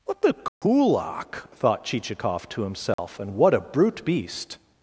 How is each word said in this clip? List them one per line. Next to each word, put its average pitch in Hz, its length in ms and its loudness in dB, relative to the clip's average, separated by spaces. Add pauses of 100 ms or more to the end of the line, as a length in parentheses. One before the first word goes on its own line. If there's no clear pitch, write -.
"What - 160 -4
the - 120 4 (100)
kulak!" - 1000 0 (100)
thought 110 300 2
Chichikov 101 680 -4
to 113 140 -6
himself. 95 560 -6
"And 98 160 -10
what 156 180 6
a 113 60 2
brute 175 460 0
beast!" 151 520 -6 (260)